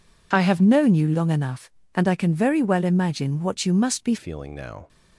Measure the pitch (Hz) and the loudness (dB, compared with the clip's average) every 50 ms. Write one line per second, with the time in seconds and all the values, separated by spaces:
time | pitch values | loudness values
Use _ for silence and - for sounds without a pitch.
0 | _ - _ _ _ _ - 190 180 185 196 170 190 208 254 294 302 254 185 156 | _ -20 _ _ _ _ 0 2 4 2 4 4 4 4 6 4 4 4 4 4
1 | 151 151 156 165 165 165 160 147 139 131 131 - - - _ - _ _ _ 185 | 2 0 0 0 0 0 0 -2 -2 -4 -8 -10 -14 -20 _ -20 _ _ _ -2
2 | 180 190 185 - - 170 160 156 220 262 302 320 262 196 190 180 175 180 180 185 | 0 0 0 0 0 0 0 2 0 0 0 0 0 0 0 0 0 0 0 0
3 | 185 175 151 - 143 139 143 151 170 185 - - - 185 175 196 233 254 - - | 0 -2 -2 -4 -4 -4 -4 -4 -4 -6 -6 -4 -2 0 0 0 0 0 -4 -4
4 | _ 240 226 - - - 160 - - 71 73 71 65 60 52 50 92 _ _ _ | _ -4 -4 -4 -6 -12 -10 -10 -12 -12 -12 -12 -12 -14 -14 -16 -18 _ _ _
5 | _ _ _ | _ _ _